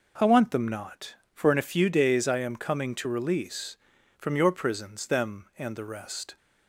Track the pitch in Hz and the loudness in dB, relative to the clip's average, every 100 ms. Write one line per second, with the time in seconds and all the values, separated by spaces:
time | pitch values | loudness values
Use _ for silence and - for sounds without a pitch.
0 | _ - 214 240 226 131 113 107 101 - | _ 0 6 6 6 0 -2 -4 -10 -16
1 | - - _ - 156 143 - 175 190 160 | -20 -20 _ 2 2 4 0 0 2 4
2 | 131 127 131 127 123 120 - 143 131 117 | 4 2 0 -2 -4 -6 -4 -4 -4 -6
3 | 127 120 131 180 92 - - - _ _ | -6 -4 -2 -4 -4 -12 -12 -16 _ _
4 | _ _ 151 147 175 180 135 104 101 104 | _ _ -4 2 2 2 -4 -4 -10 -14
5 | - 135 113 101 - - 127 110 107 104 | -2 0 0 -8 -18 -12 -10 -8 -10 -12
6 | - - - - _ _ | -12 -12 -12 -18 _ _